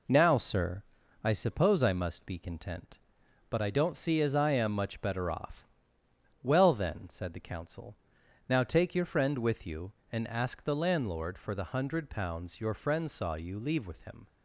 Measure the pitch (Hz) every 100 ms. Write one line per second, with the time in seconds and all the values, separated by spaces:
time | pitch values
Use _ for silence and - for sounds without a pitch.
0 | - 135 170 131 - 101 87 95 - _
1 | _ _ 113 107 117 - 185 190 117 90
2 | 87 - - 90 - 85 - 85 - -
3 | _ _ _ _ _ 110 104 104 165 147
4 | - 160 147 143 147 135 110 104 101 -
5 | 104 92 90 80 - - _ _ _ _
6 | _ _ _ _ 123 160 190 117 87 85
7 | 98 - 92 87 - 87 85 - 110 -
8 | _ _ _ _ - 127 123 165 175 180
9 | 175 160 135 139 113 110 87 78 92 _
10 | _ 117 113 117 123 - - 147 170 175
11 | 113 82 82 95 - 98 87 131 139 165
12 | 151 - 90 82 87 - 110 101 147 160
13 | 160 - 90 80 85 101 123 160 95 -
14 | - - - _